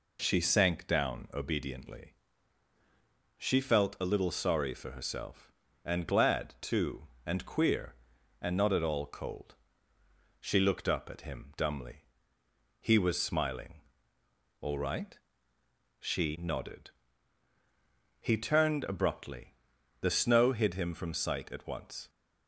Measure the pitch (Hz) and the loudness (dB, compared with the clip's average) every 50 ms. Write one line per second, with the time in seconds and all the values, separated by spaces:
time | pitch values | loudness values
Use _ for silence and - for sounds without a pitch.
0 | _ _ _ - - - - 90 80 - - 110 98 90 85 - - - 85 76 | _ _ _ -6 -2 2 2 2 2 4 4 6 6 4 4 -2 -2 0 2 2
1 | 71 67 60 60 55 - - 71 69 71 78 73 65 67 64 65 - - 57 55 | 2 0 -4 -6 -10 -8 -6 -6 -2 -2 -2 -2 -2 -6 -8 -8 -10 -12 -14 -14
2 | - - _ _ _ _ _ _ _ _ _ _ _ _ _ _ _ _ _ _ | -14 -20 _ _ _ _ _ _ _ _ _ _ _ _ _ _ _ _ _ _
3 | _ _ _ _ _ _ _ _ - - 135 131 131 - 120 107 101 98 - - | _ _ _ _ _ _ _ _ -2 0 2 2 4 4 4 4 4 2 0 -4
4 | 95 90 101 98 92 87 - - - 95 82 78 71 67 62 - - 65 65 67 | 0 0 2 2 2 0 0 0 0 0 2 2 0 -2 -4 -6 -10 -10 -10 -8
5 | - - - 62 55 50 - - - _ _ _ _ _ _ _ _ 80 87 90 | -8 -6 -6 -6 -8 -8 -12 -18 -20 _ _ _ _ _ _ _ _ -2 -2 -2
6 | 85 - 98 107 123 135 90 60 55 - - - - - 117 107 87 73 55 53 | 0 2 2 4 4 4 2 0 -4 -8 -14 -14 -6 -2 0 0 0 0 -4 -8
7 | - - - - _ 85 87 92 - - - - 160 151 82 60 - - - - | -14 -20 -20 -12 _ -4 -4 -4 -4 -4 -2 0 2 2 0 0 -4 -10 -16 -20
8 | _ _ _ _ _ _ _ _ - 90 90 95 101 104 98 87 80 80 76 71 | _ _ _ _ _ _ _ _ -4 -2 0 2 2 4 2 2 2 0 0 -2
9 | 71 71 - - 76 62 53 - - - - _ _ _ _ _ _ _ _ _ | -4 -6 -8 -8 -6 -6 -6 -8 -12 -18 -20 _ _ _ _ _ _ _ _ _
10 | _ _ _ _ _ _ _ _ - - - 98 95 98 92 - - 92 80 67 | _ _ _ _ _ _ _ _ -6 0 2 4 4 4 2 2 0 0 0 0
11 | - - - - - 76 67 60 60 67 69 - 78 76 73 69 62 62 62 - | -2 -10 -14 -12 -10 -10 -10 -10 -12 -16 -4 -2 -2 -2 -2 -4 -8 -10 -14 -16
12 | _ _ _ _ _ _ _ _ _ _ _ _ _ _ _ _ - - 113 107 | _ _ _ _ _ _ _ _ _ _ _ _ _ _ _ _ 2 4 4 6
13 | 90 90 82 - - - 82 80 73 67 65 62 55 - - - _ _ _ _ | 6 4 0 0 -4 -2 0 0 0 0 -4 -6 -10 -12 -16 -20 _ _ _ _
14 | _ _ _ _ _ _ _ _ _ _ _ _ - 73 73 69 71 69 78 131 | _ _ _ _ _ _ _ _ _ _ _ _ -4 -4 -2 -2 -2 -2 -2 -4
15 | 208 196 - - _ _ _ _ _ _ _ _ _ _ _ _ _ _ _ _ | -6 -10 -14 -20 _ _ _ _ _ _ _ _ _ _ _ _ _ _ _ _
16 | - - - 98 85 76 76 85 85 85 76 65 64 - - 78 - - _ _ | -8 -6 -2 0 0 -2 -2 -4 -4 -2 -2 -2 -4 -6 -12 -14 -18 -20 _ _
17 | _ _ _ _ _ _ _ _ _ _ _ _ _ _ _ _ _ _ _ _ | _ _ _ _ _ _ _ _ _ _ _ _ _ _ _ _ _ _ _ _
18 | _ _ _ _ - - 113 110 - - 151 156 156 156 151 147 - - 98 87 | _ _ _ _ 0 0 0 0 2 2 4 4 4 4 2 0 -2 -4 0 2
19 | 95 82 - - - - 67 58 - - _ _ _ _ _ _ _ _ _ _ | 2 2 2 0 -10 -10 -10 -10 -12 -16 _ _ _ _ _ _ _ _ _ _
20 | - 92 - - - 120 120 117 120 131 127 104 113 101 90 95 90 87 85 - | 0 0 2 2 4 6 6 6 6 6 4 2 0 0 2 0 -2 -4 -4 -4
21 | 92 85 78 - - 80 71 69 - - - - - - 67 53 - - - - | -4 -4 -4 -4 -2 -2 -2 -2 -4 -8 -10 -10 -6 -8 -8 -8 -8 -12 -14 -16
22 | - - _ _ _ _ _ _ _ | -16 -16 _ _ _ _ _ _ _